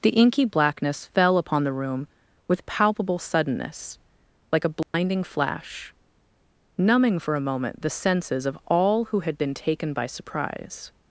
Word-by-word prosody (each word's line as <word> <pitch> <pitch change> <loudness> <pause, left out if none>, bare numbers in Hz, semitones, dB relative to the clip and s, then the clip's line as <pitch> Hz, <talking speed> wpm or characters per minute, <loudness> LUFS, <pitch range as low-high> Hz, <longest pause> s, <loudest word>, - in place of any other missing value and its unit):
The 215 - +6
inky 240 +5 +6
blackness 150 - +1
fell 185 -1 +4
upon 155 -4 +1
the 140 -1 -1
room 135 +1 -4 0.4
with 180 0 0
palpable 210 -4 +1
suddenness 155 -6 -3 0.5
like 160 +1 +2
a - - +3
blinding 170 +4 -2
flash, - - -5 0.8
numbing 225 0 +4
for 155 -1 -2
a 145 - -2
moment 130 -3 -4
the 155 - -1
senses 180 -7 -1
of 135 - -3
all 200 +7 +3
who 210 -2 -1
had 160 -3 -4
been 145 -2 -2
taken 155 +2 -3
by - - -3
surprise. - - -8
165 Hz, 150 wpm, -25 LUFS, 145-190 Hz, 0.8 s, The